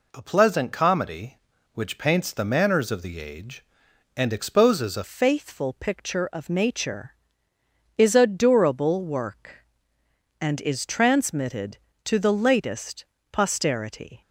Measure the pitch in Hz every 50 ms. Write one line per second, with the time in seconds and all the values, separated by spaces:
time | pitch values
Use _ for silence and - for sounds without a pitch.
0 | _ _ - - - - - 190 214 226 175 165 127 113 - - 165 175 190 160
1 | 104 - 80 80 104 127 _ _ _ _ _ _ _ _ _ 113 110 - - -
2 | - 147 165 180 - - - - 104 101 123 151 196 208 190 165 120 - 113 92
3 | 90 92 85 82 76 76 73 80 95 120 135 - _ _ _ _ _ _ _ _
4 | _ _ _ - 131 117 107 104 - - _ 196 220 254 233 151 120 101 90 107
5 | 98 - - - 254 262 294 294 - - - - 143 131 - _ - 214 190 -
6 | _ - - 185 180 - - 165 147 - 175 180 208 247 - - - 139 101 101
7 | 104 - _ _ _ _ _ _ _ _ _ _ _ _ _ _ _ _ _ -
8 | 220 214 202 247 247 220 190 175 233 247 254 233 185 147 131 131 143 156 175 190
9 | 185 165 147 131 117 107 - _ _ - - _ _ _ _ _ _ _ _ _
10 | _ _ _ _ _ _ _ _ 160 151 147 139 - 151 135 127 - - - -
11 | 226 240 269 285 - - - 147 131 123 - 110 98 104 - _ _ _ _ _
12 | _ - 220 214 185 214 208 202 220 254 269 220 - 127 101 - - - - -
13 | - _ _ _ _ _ - - 202 190 - - 214 156 127 113 107 107 - -
14 | - - 131 - _ _